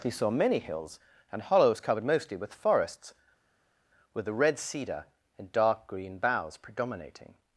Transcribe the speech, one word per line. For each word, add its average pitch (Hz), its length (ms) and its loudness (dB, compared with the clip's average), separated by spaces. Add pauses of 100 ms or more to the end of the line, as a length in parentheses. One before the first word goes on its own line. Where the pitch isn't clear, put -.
He 123 80 0
saw 110 180 0
many 160 300 2
hills 80 400 -10 (320)
and 104 100 -8
hollows 139 380 4
covered 107 240 -2
mostly 135 340 -2
with 95 160 -10
forests, - 600 0 (1000)
with 107 120 -4
the 107 60 -4
red 143 260 2
cedar 95 480 -8 (320)
and 98 140 -16
dark 110 340 4
green 95 320 -10
boughs 95 400 -2
predominating. 107 760 -10 (220)